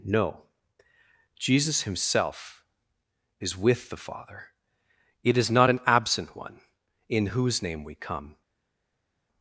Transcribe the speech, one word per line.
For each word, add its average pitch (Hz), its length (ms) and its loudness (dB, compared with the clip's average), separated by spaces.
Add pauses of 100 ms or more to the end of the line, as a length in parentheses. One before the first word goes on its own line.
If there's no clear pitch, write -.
No, 98 400 0 (920)
Jesus 143 460 0
Himself - 800 -4 (760)
is 90 180 -6
with 117 320 2
the - 80 -10
Father; - 480 -14 (800)
it 120 140 4
is 110 140 2
not 127 180 6
an 127 180 2
absent 117 520 2
one - 240 -14 (480)
in 107 180 2
whose 117 360 -2
name 80 240 -6
we 76 100 -14
come. 76 400 -10 (1040)